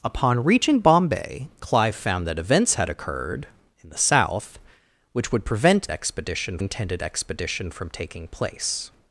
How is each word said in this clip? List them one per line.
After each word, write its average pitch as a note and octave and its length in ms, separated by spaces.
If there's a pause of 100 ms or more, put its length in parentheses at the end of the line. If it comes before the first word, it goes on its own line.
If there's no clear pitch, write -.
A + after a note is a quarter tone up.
Upon A#2+ 400
reaching B3 360
Bombay, D#3 680 (100)
Clive A2 360
found F2+ 320
that D#2+ 120
events C#3 360
had F2 140
occurred, D2+ 580 (360)
in E2 80
the - 60
south, - 600 (540)
which - 180
would A#2 140
prevent E3 460
expedition - 680
intended F#2 460
expedition - 680
from E2+ 180
taking E2 380
place. - 640 (200)